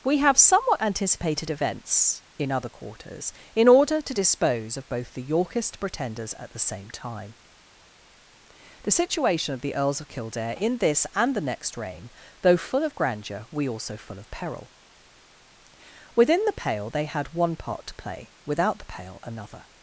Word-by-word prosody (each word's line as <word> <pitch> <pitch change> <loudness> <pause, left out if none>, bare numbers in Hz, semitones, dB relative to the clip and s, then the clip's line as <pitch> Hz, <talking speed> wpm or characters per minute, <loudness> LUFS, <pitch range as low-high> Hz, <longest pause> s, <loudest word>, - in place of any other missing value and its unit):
We 275 +3 +2
have 280 -2 +4
somewhat 415 - +8
anticipated 175 -7 0
events, 150 - +1 0.2
in 140 -2 -3
other 130 -2 -4
quarters, - - -9 0.2
in 225 +2 +4
order 290 +5 +7
to 280 - -8
dispose 125 - +1
of 135 - -12
both 120 -1 -8
the 125 - -10
Yorkist 180 - -2
pretenders 120 - -7
at - - -15
the 115 - -15
same 105 -2 0
time. 110 -3 -12 1.5
The - - -4
situation 270 - +2
of 130 - -8
the 140 - -6
Earls 140 0 -1
of 155 - -14
Kildare 115 -3 -7
in 230 +5 -1
this 155 -9 +3
and 250 +3 +1
the - - -2
next - - -5
reign, - - -11 0.3
though 180 -1 +7
full 260 - -3
of 310 -2 -4
grandeur, 105 -4 -5
we 150 -2 -4
also 110 -3 -6
full 100 -2 -16
of 105 - -20
peril. - - -10 1.4
Within 310 - +5
the 425 - 0
Pale 105 - -5
they 150 +3 -3
had 150 0 -7
one 170 -1 -1
part - - -10
to - - -11
play, - - -13
without - - -1
the - - -18
Pale 95 +2 -15
another. 110 -3 -14
150 Hz, 170 wpm, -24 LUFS, -, 1.5 s, somewhat